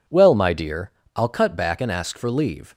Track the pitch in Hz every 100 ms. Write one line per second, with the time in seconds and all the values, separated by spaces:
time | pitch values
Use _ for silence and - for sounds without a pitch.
0 | _ 170 196 120 92 82 78 78 98 _
1 | _ - 117 - 220 87 85 85 123 90
2 | 87 - 120 127 139 71 -